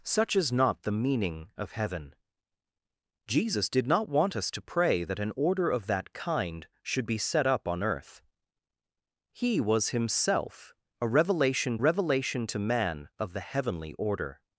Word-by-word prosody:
Such 220 -1 +2
is 175 -10 +3
not 130 +1 +3
the 105 - -3
meaning 105 -8 -1
of 105 - -7
heaven. 90 -10 -5 1.1
Jesus 175 - +1
did 130 -1 +2
not 175 - +2
want 150 +7 +2
us - - -1
to - - -6
pray 175 - +2
that 95 +3 -5
an 105 +1 -2
order 175 +5 +2
of 120 -5 -1
that 95 -4 -2
kind 80 -2 -4
should 130 -3 -2
be 110 -1 -2
set 150 +6 +2
up 130 -6 +1
on 85 +2 -2
earth. 105 -2 -4 1.1
He 245 -3 0
was 110 -1 +2
Himself 115 -3 0 0.3
a - - +2
revelation 135 - +3
revelation 135 - +1
to 110 - -3
man 100 -9 -1
of 105 -5 -4
the 100 - -5
heavenly 90 - -4
order. 95 -10 -4
115 Hz, 155 wpm, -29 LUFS, 100-140 Hz, 1.1 s, is